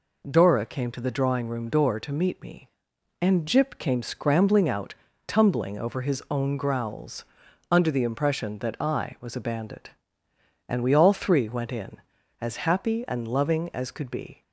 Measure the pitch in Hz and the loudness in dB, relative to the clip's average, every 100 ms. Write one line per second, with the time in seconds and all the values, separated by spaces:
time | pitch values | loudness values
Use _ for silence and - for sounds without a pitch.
0 | _ _ 143 143 175 123 110 - 123 123 | _ _ 2 6 6 4 0 -4 -4 -2
1 | 123 117 131 127 117 117 117 151 143 110 | -4 0 0 0 -2 -6 -2 2 2 0
2 | - 143 180 - - - - _ _ _ | -4 -2 -2 -4 -12 -16 -20 _ _ _
3 | _ _ 185 185 156 254 269 - - 123 | _ _ 2 2 4 2 2 -2 -2 0
4 | 117 - 147 147 196 208 165 104 - - | -2 -2 2 4 4 4 2 -2 -6 -16
5 | _ _ - 220 214 139 98 107 117 127 | _ _ -2 4 4 2 -4 -6 -6 -4
6 | 127 131 - 143 139 139 143 135 110 110 | -4 -4 -4 -2 -2 -2 -2 -2 -4 -8
7 | 127 - - _ - _ _ 175 160 135 | -12 -16 -18 _ -20 _ _ 4 4 2
8 | 120 113 147 139 107 104 117 - 151 139 | 0 0 -2 0 -6 -4 -6 -4 -2 -2
9 | - - 120 127 120 113 110 - - _ | -4 -8 -10 -6 -4 -6 -8 -12 -16 _
10 | _ _ _ _ _ _ - 123 123 147 | _ _ _ _ _ _ -6 -2 2 6
11 | 180 196 - 160 110 120 117 120 95 - | 6 4 2 2 2 -4 -4 -6 -8 -14
12 | _ _ _ _ 117 - 165 180 226 226 | _ _ _ _ -8 -4 -2 0 0 -4
13 | 233 123 113 127 143 160 170 - 127 - | -4 -6 -2 0 2 0 -2 -6 -6 -6
14 | 127 117 104 - _ | -6 -6 -8 -16 _